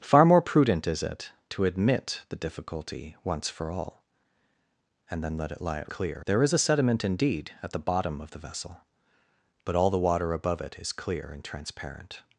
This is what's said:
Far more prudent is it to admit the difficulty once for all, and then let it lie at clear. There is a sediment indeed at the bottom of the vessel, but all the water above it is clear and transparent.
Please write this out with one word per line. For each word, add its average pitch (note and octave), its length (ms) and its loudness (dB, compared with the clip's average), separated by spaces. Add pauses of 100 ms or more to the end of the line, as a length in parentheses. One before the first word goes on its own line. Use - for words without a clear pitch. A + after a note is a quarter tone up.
Far D3 240 8
more E3+ 160 8
prudent B2 460 4
is D#2+ 160 -2
it - 280 -8 (180)
to - 140 -2
admit F#2+ 680 0
the - 60 -8
difficulty D#2 880 -10
once D#2+ 260 -4
for D#2+ 200 -8
all, E2+ 340 -8 (1040)
and E2 140 -4
then D#2+ 140 -4
let D#2 140 -4
it - 100 -12
lie E2 160 -2
at D2+ 140 -10
clear. D#2+ 400 -6
There G#2 180 4
is C#3+ 100 2
a E3 60 2
sediment B2+ 440 2
indeed F#2+ 480 -2 (120)
at F2 80 -8
the - 80 -6
bottom F2 420 -2
of D#2+ 100 -14
the - 80 -16
vessel, D2+ 420 -14 (840)
but F2 100 -2
all F#2 140 6
the F#2+ 100 2
water F2 320 2
above E2 300 -2
it - 180 -10
is - 140 -10
clear D2+ 400 -6
and C#2+ 100 -12
transparent. - 760 -12 (180)